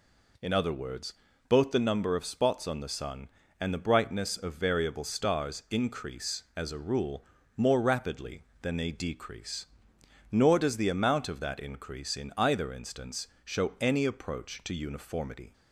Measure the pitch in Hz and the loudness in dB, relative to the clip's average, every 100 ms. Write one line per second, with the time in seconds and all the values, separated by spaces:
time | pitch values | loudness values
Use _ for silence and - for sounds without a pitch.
0 | _ _ _ _ 92 98 85 69 65 64 | _ _ _ _ 0 2 2 -2 -6 -8
1 | - - _ _ _ 127 135 127 113 107 | -10 -16 _ _ _ 6 6 2 2 2
2 | 92 87 - - 123 - - 76 71 - | 2 0 -2 2 2 2 -4 -6 -6 -6
3 | 73 65 65 _ _ _ 95 90 98 113 | -6 -8 -14 _ _ _ -2 0 6 6
4 | - 101 98 - 90 78 92 87 80 73 | 6 -4 -4 -4 -6 0 2 4 2 -2
5 | 73 - 107 82 71 71 _ 110 123 - | -6 -2 0 0 -2 -8 _ -2 -2 -4
6 | 76 62 - - _ - 78 76 78 127 | -10 -8 -8 -8 _ -6 -6 -6 -2 0
7 | 76 69 - _ _ - 127 135 120 127 | 0 -4 -12 _ _ 2 4 6 4 2
8 | - 71 64 64 - _ 87 85 85 76 | -2 -6 -8 -12 -18 _ -4 -2 -2 -2
9 | 87 76 - 57 - - - - - _ | -4 -4 -10 -12 -10 -10 -10 -20 -20 _
10 | - - - 107 139 170 151 113 101 92 | -20 -20 0 6 8 6 4 2 0 4
11 | 110 147 127 71 73 69 71 69 - 67 | 2 2 -2 -6 -6 -6 -10 -12 -12 -10
12 | 69 69 71 - 123 123 69 65 58 - | -8 -8 -6 0 2 2 -2 -6 -12 -12
13 | 64 - - _ - - 92 - 120 139 | -10 -10 -12 _ -6 -2 -2 2 2 2
14 | 139 - - 67 - - - 87 73 71 | 0 -2 -6 -6 -8 -12 -6 -6 -6 -8
15 | - 85 69 60 60 _ _ | -6 -4 -4 -10 -16 _ _